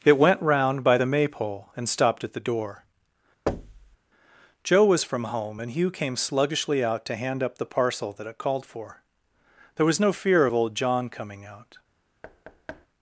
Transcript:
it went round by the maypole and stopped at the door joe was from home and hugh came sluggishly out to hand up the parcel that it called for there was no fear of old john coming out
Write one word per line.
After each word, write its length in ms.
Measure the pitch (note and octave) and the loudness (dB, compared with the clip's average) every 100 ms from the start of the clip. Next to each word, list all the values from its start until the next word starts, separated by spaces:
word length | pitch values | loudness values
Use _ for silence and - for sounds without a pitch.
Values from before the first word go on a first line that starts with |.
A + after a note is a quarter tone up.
it 140 | D3 C#3 | 6 6
went 240 | D#3 F#3+ | 6 4
round 420 | D#3+ C#3+ C3 C3+ | 2 2 2 2
by 140 | B2+ | 4
the 120 | B2+ B2+ | 4 4
maypole 640 | D3 D3 - G#2+ G2+ G#2 | 0 0 -4 -8 -8 -14
and 140 | - A#2+ | -10 -8
stopped 340 | - B2 A2 | 2 2 2
at 100 | A2 | -8
the 80 | - | -8
door 440 | G#2+ A#2 G#2+ G2 _ _ _ _ _ _ - - - - _ _ _ _ _ _ _ _ | -4 -4 -6 -12 _ _ _ _ _ _ -6 -6 -14 -20 _ _ _ _ _ _ _ _
joe 220 | - F#3 | 2 4
was 200 | G#3 E3+ | 6 4
from 200 | - B2 | 0 -6
home 380 | A2 A#2 G#2+ G#2+ | -4 -6 -6 -8
and 100 | A#2+ | -8
hugh 200 | C3 F3+ | -2 -4
came 260 | - C#3+ B2+ | -2 -6 -6
sluggishly 680 | - C3+ C#3+ D3+ - C#3+ | -4 0 0 -2 -2 -2
out 220 | A#2 A2+ | 0 -2
to 120 | - A2 | -6 -8
hand 280 | C3 C3 | -6 -4
up 140 | B2+ - | -6 -6
the 80 | A#2 | -6
parcel 460 | - B2 - A2 | 0 -2 -2 -10
that 120 | G2+ A2 | -10 -14
it 120 | - | -6
called 280 | C#3 C3+ - | -4 -4 -8
for 340 | A#2 G#2 - _ _ _ _ _ _ _ - | -16 -16 -20 _ _ _ _ _ _ _ 0
there 100 | D#3 | 2
was 140 | D#3 | 4
no 120 | G#3 | 0
fear 340 | F3+ G3 F3+ | 0 2 4
of 100 | C3 | 4
old 200 | A#2 A2+ | 2 0
john 360 | G#2+ B2+ B2 B2 | -2 -2 -2 -4
coming 340 | - G#2 G2+ | -10 -14 -14
out 340 | G#2 G2+ - - _ _ _ _ - _ - _ - - _ _ | -18 -20 -20 -20 _ _ _ _ -20 _ -20 _ -18 -18 _ _